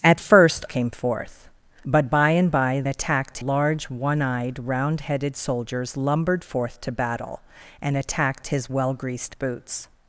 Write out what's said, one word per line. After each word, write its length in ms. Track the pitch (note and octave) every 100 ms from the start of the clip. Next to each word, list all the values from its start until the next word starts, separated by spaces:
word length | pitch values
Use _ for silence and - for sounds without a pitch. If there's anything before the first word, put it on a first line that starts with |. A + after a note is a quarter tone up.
At 160 | E3 -
first 460 | - G#3 E3 - -
came 240 | B2+ A#2+
forth, 580 | - B2 A2 A#2 - - _ _ - C3+
but 240 | D3 C3
by 220 | D3 D3
and 180 | E3+ F3+
by 320 | C#3+ C3 C3+ C3+
attacked 520 | - - C#3 C3+ -
large, 520 | B2 C#3 D3 D#3 -
one 300 | B2 C#3 D3+
eyed, 380 | C3+ B2 B2 C3+ B2
round 360 | C3 C#3+ D#3
headed 340 | - C#3 C#3+ C3+
soldiers 600 | - B2 A#2 B2+ B2 C#3
lumbered 480 | C#3 D3+ E3 F3+
forth 360 | - B2+ A#2+ -
to 100 | -
battle, 520 | A#2+ A#2+ A#2 - - - - - -
and 160 | C#3+ C#3
attacked 520 | - - C#3 C3+ -
his 240 | C#3+ -
well 240 | C3 C3
greased 440 | C3 C3 B2 - -
boots. 500 | C3+ B2 - - - _